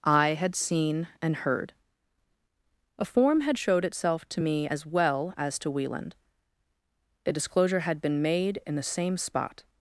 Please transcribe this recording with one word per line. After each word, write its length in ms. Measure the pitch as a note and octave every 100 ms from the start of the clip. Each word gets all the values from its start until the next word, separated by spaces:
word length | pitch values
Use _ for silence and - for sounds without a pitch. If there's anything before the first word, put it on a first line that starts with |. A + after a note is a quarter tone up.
I 260 | D3+ D3 D3+
had 260 | D#3 F#3
seen 520 | - - E3 D#3 D#3 E3 -
and 160 | E3 D3+
heard. 360 | C#3+ B2+ - _ _ _ _ _ _ _ _ _ _ _ _ -
A 80 |
form 360 | - - C4+ D#4
had 160 | D4 C4
showed 280 | - F3+
itself 420 | F3 - F3 E3 -
to 120 | -
me 280 | D#3+ D3+
as 200 | D3 D3
well 480 | D3+ F3 E3 C#3 E3 E3
as 220 | C#3+ -
to 120 | D3+
Wieland. 440 | C#3 C3+ C3 - - _ _ _ _ _ _ _ _ _ _
A 80 | -
disclosure 480 | D3+ - F#3+ F#3 F#3
had 200 | E3 D#3
been 200 | D3+ D3
made 400 | D#3 E3+ F#3+ G3
in 100 | -
the 80 | D3
same 340 | - - F3+ F#3
spot. 480 | - B2+ - - _ _